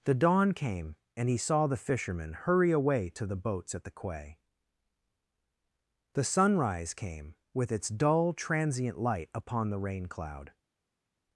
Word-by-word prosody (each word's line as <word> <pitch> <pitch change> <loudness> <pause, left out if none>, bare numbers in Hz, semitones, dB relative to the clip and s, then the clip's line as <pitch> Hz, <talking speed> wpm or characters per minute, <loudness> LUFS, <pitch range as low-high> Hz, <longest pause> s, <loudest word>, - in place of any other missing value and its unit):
The 140 - +3
dawn 185 +8 +5
came 90 - -6 0.2
and 120 +1 -1
he 125 - +2
saw 155 +4 +3
the 135 -2 -1
fishermen 95 - -3
hurry 180 - +4
away 140 - +2
to 105 +4 -7
the 100 - -4
boats 95 -1 -4
at - - -9
the - - -12
quay. 75 0 -10 1.7
The 140 - +1
sunrise 130 - +3
came 80 -5 -11 0.2
with 125 -2 -1
its 110 -5 -1
dull 155 +9 +3
transient 150 -7 -1
light 110 -8 -2
upon 115 -1 -3
the 100 -1 -4
rain 95 -2 -5
cloud. 75 -5 -11
115 Hz, 150 wpm, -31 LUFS, 90-150 Hz, 1.7 s, dawn